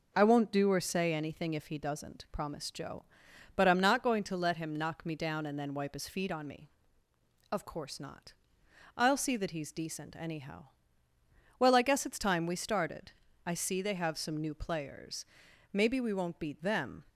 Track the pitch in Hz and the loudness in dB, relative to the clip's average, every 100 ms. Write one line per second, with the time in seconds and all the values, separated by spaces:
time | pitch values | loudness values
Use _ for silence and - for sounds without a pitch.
0 | _ 185 208 240 214 196 196 185 - 175 | _ 4 8 8 6 4 6 4 2 0
1 | 170 156 156 156 170 151 - 151 147 127 | 2 0 -4 -4 -4 -4 -6 -6 -4 -6
2 | - - - - 147 147 - - - - | -10 -16 -12 -8 -6 -6 -10 -8 -10 -10
3 | - - - - - - 190 180 196 240 | -14 -20 -20 -20 -6 4 6 6 6 4
4 | 254 220 - 185 175 165 160 151 160 156 | 4 0 0 0 0 0 -4 -4 -4 -4
5 | 170 156 160 156 151 143 143 139 143 139 | -8 -4 -2 -2 -4 -4 -4 -4 -6 -8
6 | - 190 185 160 147 - 147 _ _ _ | -8 -6 -4 -6 -8 -14 -20 _ _ _
7 | _ _ _ _ _ 208 - 170 135 - | _ _ _ _ _ -6 -6 -10 -10 -10
8 | 139 - - _ _ _ _ - - - | -12 -14 -20 _ _ _ _ -20 -18 2
9 | 247 277 - 240 190 165 151 - 160 - | 2 4 0 0 -2 -4 -8 -8 -8 -8
10 | 143 - 165 156 135 160 147 _ _ _ | -12 -10 -8 -8 -10 -16 -18 _ _ _
11 | _ _ _ _ _ _ 254 254 247 277 | _ _ _ _ _ _ 6 6 4 2
12 | 294 - 208 175 165 175 - 208 160 - | 0 -2 0 2 0 -4 -2 0 0 -4
13 | - _ _ _ - 170 - 185 196 180 | -16 _ _ _ -6 -4 -2 -2 -2 -2
14 | 165 151 - 156 156 147 - 160 139 - | -2 -4 -4 -4 -4 -6 -4 -4 -6 -12
15 | - - - - - _ _ 196 226 262 | -12 -12 -12 -20 -20 _ _ 2 2 2
16 | 233 190 175 - 156 - 185 214 127 80 | -2 -2 -4 -4 -8 -4 -2 -2 -4 -10
17 | - | -16